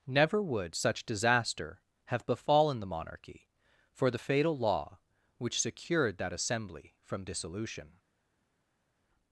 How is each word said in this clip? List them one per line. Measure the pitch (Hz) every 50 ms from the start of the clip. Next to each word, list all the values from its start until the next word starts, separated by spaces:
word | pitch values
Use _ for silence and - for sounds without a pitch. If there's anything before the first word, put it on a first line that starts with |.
| _
Never | 135 127 139 151 165 - 214
would | 208 170 123 104 90 85 -
such | - - 120 107 - -
disaster | - 113 98 104 117 123 120 117 - - - 82 76 82 - _ _ _ _ _
have | - 123 113 -
befallen | - 120 - - - 147 151 156 151 135 117
the | 101
monarchy | 95 85 80 80 80 - - - - - - _ _ _ _ _ _ _ _ _ _ _
for | - 135 127
the | 120
fatal | 113 - - 139 143 147 165 160
law | 131 117 107 92 80 73 - 92 _ _ _ _ _ _ _ _
which | _ 120 117 - -
secured | - 120 - - - - 170 165 139 110 92 -
that | 98 90
assembly | 90 85 - - 123 113 110 92 85 71 67 - _ _
from | _ - 117 101 95
dissolution. | 92 87 - - 85 82 104 113 - - - 71 73 85 90 _ _ _ _ _ _ _ _ _ _ _ _ _ _ _ _ _ _ _ _ _ _ _ _ _ _